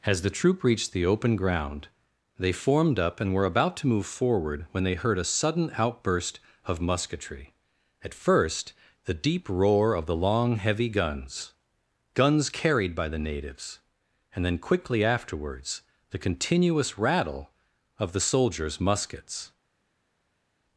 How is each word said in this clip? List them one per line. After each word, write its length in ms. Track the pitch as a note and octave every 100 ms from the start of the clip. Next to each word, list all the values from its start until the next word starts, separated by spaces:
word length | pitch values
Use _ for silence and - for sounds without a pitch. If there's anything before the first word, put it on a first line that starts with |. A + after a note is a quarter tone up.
As 200 | - F#2+
the 80 | F#2+
troop 320 | - F3 F#3
reached 300 | B2+ A2 -
the 120 | F#2+
open 300 | F2 G#2+ B2
ground 520 | G#2+ F#2 E2+ C#2+ D2 - _ _ _ _ -
they 120 | F#2
formed 460 | F2+ - D3 E3 A2
up 240 | E2+ -
and 140 | G2+
were 100 | F#2+
about 320 | F#2+ F2+ E3 -
to 100 | C3+
move 200 | G#2+ F#2+
forward 580 | - B2+ A2 D#2 D2 D#2+
when 120 | F#2+
they 120 | F#2
heard 240 | F2 A#2+ F#2
a 160 | E2+
sudden 360 | - D#3 E3 D#3+ -
outburst 640 | A#2 A#2 - F2 - - _ _
of 160 | - E2
musketry 720 | F2 F2 - D#2 - C#2 C#2+ _ _ _ _ _
at 140 | -
first 580 | - - F3+ D#2+ - - _ - _
the 80 | -
deep 340 | E2 C#3+ F3+ -
roar 460 | F2+ G2 G#2 G#2+
of 140 | F2 D#2+
the 80 |
long, 400 | E2+ F#2+ A2 A#2+
heavy 340 | A2+ G#2 G#2 A#2+
guns 640 | G#2 E2 C#2+ C2+ - - _ _ _ _ _ _
guns 340 | - C#3 D3+ C3+
carried 460 | - D#3+ C3+ F#2
by 140 | E2 D#2
the 100 | D#2
natives, 580 | D#2 D2 - - - - _ _ _ _ _
and 80 | -
then 140 | F2+ F2
quickly 480 | - F3+ - A#2
afterwards 760 | G#2+ B2 - D2+ D2 C2 C2 - _ _ _
the 160 | -
continuous 720 | G2 F2 - F3 F3 D#3 B2+ -
rattle 540 | A2+ F3 F2 C2+ C#2 _ _ _ _ -
of 120 | G2
the 100 | F#2+
soldiers' 600 | - C3+ B2 D#2+ D#2 -
muskets. 720 | F#2 G2+ - - - - - _ _ _ _ _ _ _ _ _ _ _ _